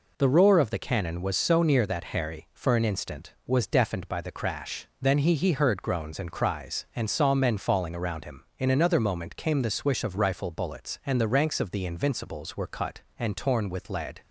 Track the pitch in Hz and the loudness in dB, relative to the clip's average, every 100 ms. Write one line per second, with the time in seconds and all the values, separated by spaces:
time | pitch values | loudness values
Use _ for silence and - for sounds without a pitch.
0 | _ _ 135 147 202 190 120 101 - 117 | _ _ 4 6 8 6 4 -2 0 0
1 | 85 85 95 95 - 170 165 135 98 87 | 0 -2 -2 -2 2 4 4 4 2 -2
2 | - 95 78 80 - _ 139 117 113 98 | -2 -2 -2 -6 -14 _ 2 2 2 -2
3 | - 73 - _ - 127 - 135 113 98 | -6 -8 -10 _ -2 0 2 2 2 -2
4 | - 90 87 - 95 78 - - - _ | -4 -6 -6 -4 -4 -4 -8 -12 -12 _
5 | 131 143 147 151 185 139 143 104 - 87 | 2 4 4 2 2 2 2 2 -2 -2
6 | 78 82 87 - 107 78 67 - - - | -4 -8 -8 0 0 0 -6 -10 -8 -6
7 | 110 - 143 139 131 107 - 101 85 87 | -4 2 2 4 2 0 0 0 0 -4
8 | 87 80 78 67 _ _ 131 131 170 165 | -4 -4 -8 -14 _ _ 0 2 2 2
9 | 107 87 85 - 160 147 117 - 143 131 | 2 -2 -6 -6 -2 0 0 -2 -2 -2
10 | 107 92 98 95 92 82 85 67 - - | -2 0 0 0 -6 -4 -6 -6 -12 -10
11 | - 127 110 131 156 - 101 104 90 85 | -2 0 2 2 2 -2 -2 -2 -2 0
12 | 143 127 - 78 78 - 92 - - - | -2 -2 -6 -8 -8 -6 -6 -4 -6 -6
13 | _ - 113 101 - 120 101 90 - 92 | _ -6 -4 -2 0 0 0 -4 -4 -6
14 | 71 - _ | -6 -10 _